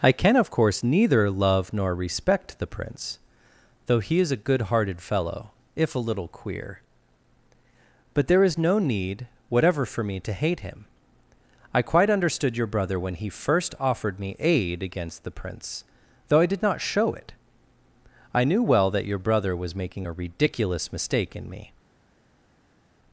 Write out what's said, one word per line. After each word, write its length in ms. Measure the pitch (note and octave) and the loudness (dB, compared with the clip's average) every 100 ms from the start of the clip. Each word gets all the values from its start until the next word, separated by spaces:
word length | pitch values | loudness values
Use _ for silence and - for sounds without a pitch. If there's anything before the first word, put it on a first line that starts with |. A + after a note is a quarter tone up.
I 80 | C3 | 4
can, 240 | - F#3+ | 4 4
of 140 | B3+ G3+ | 4 2
course, 340 | - A2 - | 2 2 2
neither 460 | A#2+ E3 A3 B2 G2+ | 0 2 4 4 2
love 440 | F#2+ G2 F#2+ F#2 | 2 2 2 0
nor 200 | G#2+ F#2+ | -2 -2
respect 640 | F2 F2+ - - G3 - - | -2 -4 -2 0 0 -4 -10
the 100 | - | -10
prince, 520 | - - - - - _ _ _ _ _ _ | -8 -12 -12 -14 -16 _ _ _ _ _ _
though 140 | - A#2+ | -2 0
he 200 | G#2 E3+ | 2 0
is 120 | E3+ | 0
a 60 | B2 | -2
good 260 | - C3 | -2 -2
hearted 360 | F#2 A#2 G2+ F2 | 2 0 0 -6
fellow, 520 | - G#2 E2+ E2 A2 _ _ | -2 -2 -2 -6 -12 _ _
if 180 | - D#3+ | -4 -2
a 60 | C3 | -2
little 280 | A2+ G2 E2+ | -2 -4 -6
queer. 520 | - G#2 F#2 - F#2+ _ _ _ _ _ _ _ _ _ _ _ _ _ | -10 -10 -8 -10 -16 _ _ _ _ _ _ _ _ _ _ _ _ _
But 120 | - C3+ | -2 4
there 160 | F3+ | 4
is 140 | F#3+ E3 | 4 2
no 220 | E3 G#3 | 2 2
need 480 | D#3+ G#2 F#2 G2+ A#2+ _ _ | 2 0 -2 -6 -12 _ _
whatever 360 | A#2+ D#3+ D#3 | 4 4 2
for 180 | B2+ - | -2 -2
me 160 | G#2 F#2+ | -4 -4
to 120 | - | -6
hate 280 | G2 D#3+ F3+ | -4 -2 -4
him. 240 | A2 - G#2+ _ _ _ _ _ _ _ - | -8 -14 -20 _ _ _ _ _ _ _ -2
I 100 | B2 | 0
quite 260 | - E3+ G#3 | 2 4 4
understood 480 | G#3 F3 - C3+ A#2 | 2 0 0 -2 0
your 100 | A2+ | -2
brother 320 | G#2+ F#2+ F#2+ | 0 0 -2
when 140 | F#2 | -2
he 160 | F2 G#2 | -4 -8
first 460 | - - E3 - - | -6 0 0 -2 -4
offered 400 | C3+ A#2+ G#2+ F#2+ | -2 0 -4 -4
me 160 | G2 - | -8 -2
aid 420 | D#3+ D#3 F2+ E2+ | 2 2 0 -4
against 420 | F#2 F#2 F2 - | -6 -6 -8 -8
the 80 | - | -12
prince, 520 | - F2+ F2+ - - _ _ _ _ _ | -10 -12 -12 -14 -14 _ _ _ _ _
though 100 | D3+ | 4
I 80 | E3+ | 4
did 160 | F#3 | 0
not 180 | G#3+ D#3 | -2 -2
show 320 | - G3+ G#3+ | -2 0 0
it; 200 | - - - _ _ _ _ _ _ - _ - | -4 -14 -20 _ _ _ _ _ _ -20 _ -4
I 100 | - | 0
knew 200 | B2+ G3+ | 2 2
well 260 | G#3+ A2+ F#2+ | 4 4 4
that 160 | G2 | 2
your 140 | G2 G2+ | -2 -2
brother 360 | G2 A2 F#2+ | 2 0 0
was 200 | F2+ F2+ | -2 -4
making 320 | F#2+ F#2 - F2+ | -4 -6 -6 -8
a 80 | |
ridiculous 800 | E2+ F2 - D3+ - G2 E2+ - | -6 -8 -2 -2 0 -2 -2 -6
mistake 420 | F2 - A#2+ F#2 F#2 | -10 -4 -2 -2 -8
in 140 | F2+ | -12
me. 240 | G2 - _ _ _ _ _ _ _ _ _ _ _ _ _ _ | -14 -18 _ _ _ _ _ _ _ _ _ _ _ _ _ _